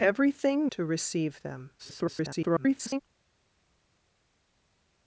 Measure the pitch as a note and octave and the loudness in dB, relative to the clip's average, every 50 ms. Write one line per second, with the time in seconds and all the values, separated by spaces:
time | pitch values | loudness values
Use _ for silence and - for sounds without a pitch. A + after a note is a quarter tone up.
0 | - G3 G3+ C4+ C#4 C#4 C#4 - - C4+ C#4 C#4+ D4+ C#4 - - E3+ D#3 E3 D#3+ | 4 4 4 4 2 2 2 2 0 2 2 2 0 0 0 -2 -2 -2 -2 -2
1 | - - - E3+ D#3+ D#3 C#3+ - - D3 C#3 C3 B2+ C#3 _ _ - - - - | -4 -4 -2 -2 -2 -2 -4 -6 -12 -12 -12 -12 -14 -18 _ _ -20 -20 -8 -4
2 | - B3 - - D#3+ D#3 C#3 - D#3+ F3 E3+ D#3+ - C4+ C4+ - - - - C#4 | -4 -4 -2 -4 -6 -4 -4 -4 0 2 2 4 4 2 0 0 -4 -6 -6 -6
3 | _ _ _ _ _ _ _ _ _ _ _ _ _ _ _ _ _ _ _ _ | _ _ _ _ _ _ _ _ _ _ _ _ _ _ _ _ _ _ _ _
4 | _ _ _ _ _ _ _ _ _ _ _ _ _ _ _ _ _ _ _ _ | _ _ _ _ _ _ _ _ _ _ _ _ _ _ _ _ _ _ _ _
5 | _ | _